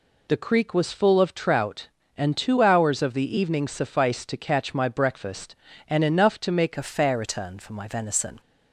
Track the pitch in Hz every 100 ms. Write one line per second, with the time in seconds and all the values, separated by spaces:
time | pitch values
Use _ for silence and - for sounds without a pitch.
0 | _ _ - 151 - 226 220 180 165 -
1 | 202 190 185 - - 135 107 - - _
2 | _ - 147 143 - 254 214 180 160 135
3 | 139 127 135 220 175 156 143 - 135 -
4 | 131 120 - 131 - 143 - 139 127 120
5 | 135 - 98 95 - - - - - 156
6 | 156 170 214 - - 175 165 - - -
7 | 143 123 110 - 92 95 - 107 104 117
8 | 110 - 92 76 _ _ _